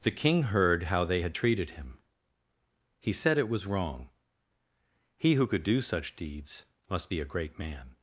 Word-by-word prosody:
The - - +3
king 160 +2 +3
heard 95 -7 +4
how 90 0 +1
they 90 +1 +1
had 85 -2 -4
treated 100 -4 +1
him. 65 -5 -15 1.0
He - - -1
said 155 -1 +3
it 145 - +2
was 110 -3 -2
wrong. 85 -11 -4 1.1
He 160 0 +5
who 135 -2 +4
could - - -1
do 110 +6 +3
such 125 - -3
deeds 75 -2 -10 0.3
must - - -4
be - - -3
a - - -4
great 80 -2 -6
man. 65 -5 -9
90 Hz, 180 wpm, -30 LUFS, 80-115 Hz, 1.1 s, He